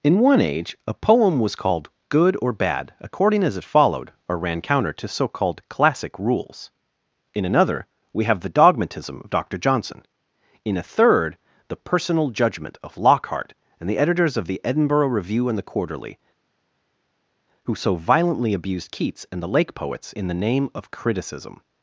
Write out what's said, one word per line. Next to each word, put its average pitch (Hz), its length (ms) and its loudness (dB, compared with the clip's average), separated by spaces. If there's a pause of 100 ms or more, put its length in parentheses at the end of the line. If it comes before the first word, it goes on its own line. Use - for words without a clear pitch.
In 160 140 4
one 247 240 6
age 80 340 -2 (120)
a 110 80 -4
poem 214 440 4
was 107 160 0
called 87 340 -2 (200)
good 170 320 4
or 123 120 0
bad 71 380 -2 (100)
according 202 420 2
as 123 120 0
it 92 160 -10
followed 90 380 4 (180)
or 87 120 -2
ran 85 200 -2
counter 113 340 0
to - 140 -10
so - 200 -4
called 90 420 -4
classic - 480 0
rules; 101 540 -4 (640)
in 98 100 -2
another 107 400 0 (260)
we 110 120 -2
have 107 160 2
the 90 160 -8
dogmatism 110 680 2
of - 60 -20
Doctor 90 300 -4
Johnson; 131 420 -2 (640)
in 104 100 -2
a 87 60 -2
third 110 560 2 (300)
the - 80 -8
personal 165 560 -2
judgment 110 500 -2
of - 160 -14
Lockhart - 560 0 (260)
and 170 80 -6
the 87 120 -2
editors 165 380 0
of 92 100 -4
the 95 160 -4
Edinburgh 147 460 2
Review 113 380 -2
and 113 100 -2
the - 140 -10
Quarterly, 76 460 -6 (1500)
who 113 100 -4
so 98 220 -2
violently 120 560 0
abused 92 400 -4
Keats - 400 -6
and 90 100 -6
the 90 120 -4
Lake 170 200 0
poets - 380 -8
in 98 160 -6
the 90 160 -2
name 131 320 0
of - 160 -14
criticism. 92 720 -6 (220)